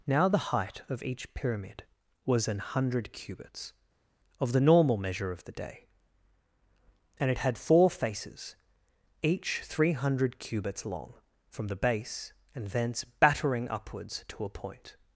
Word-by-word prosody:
Now 145 Hz, +7 st, +5 dB
the 205 Hz, +1 st, +1 dB
height 95 Hz, -6 st, -2 dB
of 130 Hz, -4 st, -5 dB
each 130 Hz, -2 st, -7 dB
pyramid 110 Hz, -8 st, -5 dB, 0.4 s
was 120 Hz, -4 st, +2 dB
an 105 Hz, -2 st, -2 dB
hundred 125 Hz, 0 st, -2 dB
cubits, -, -, -11 dB, 0.7 s
of 130 Hz, -1 st, -1 dB
the 130 Hz, -, +5 dB
normal 155 Hz, -4 st, +8 dB
measure 95 Hz, -1 st, -4 dB
of 90 Hz, -, -10 dB
the -, -, -13 dB
day, -, -, -11 dB, 1.3 s
and 135 Hz, -, +2 dB
it 125 Hz, -, 0 dB
had 125 Hz, -4 st, 0 dB
four 175 Hz, -, +7 dB
faces, 110 Hz, -11 st, -6 dB, 0.7 s
each 170 Hz, +5 st, 0 dB
three 155 Hz, +2 st, +2 dB
hundred 130 Hz, -3 st, 0 dB
cubits 100 Hz, -3 st, -5 dB
long -, -, -8 dB, 0.3 s
from 110 Hz, -, -7 dB
the 100 Hz, -, -4 dB
base 115 Hz, +2 st, -2 dB, 0.2 s
and 110 Hz, -6 st, -7 dB
thence 120 Hz, +3 st, -2 dB
battering 125 Hz, -1 st, +3 dB
upwards 110 Hz, -1 st, -7 dB
to -, -, -7 dB
a -, -, -7 dB
point. -, -, -13 dB
125 Hz, 145 wpm, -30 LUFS, 110-140 Hz, 1.3 s, normal